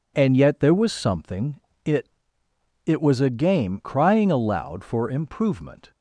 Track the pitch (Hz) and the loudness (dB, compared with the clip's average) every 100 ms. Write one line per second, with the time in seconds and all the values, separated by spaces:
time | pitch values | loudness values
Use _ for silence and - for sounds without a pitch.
0 | _ - 135 131 143 151 143 180 226 - | _ 0 2 6 4 4 2 2 0 -2
1 | 113 90 - 95 135 139 _ _ - 143 | -4 -4 -6 -6 -6 -8 _ _ -4 -4
2 | - _ _ _ _ _ _ _ - 156 | -4 _ _ _ _ _ _ _ -2 0
3 | 147 127 139 117 165 190 95 98 - 131 | 2 2 0 0 0 0 -2 -6 -6 0
4 | 170 220 202 139 110 92 98 90 - 117 | 2 4 2 0 0 -4 -6 -12 -6 -4
5 | 117 131 160 - 220 107 71 - - _ | -2 -4 -6 -4 -4 -4 -12 -20 -20 _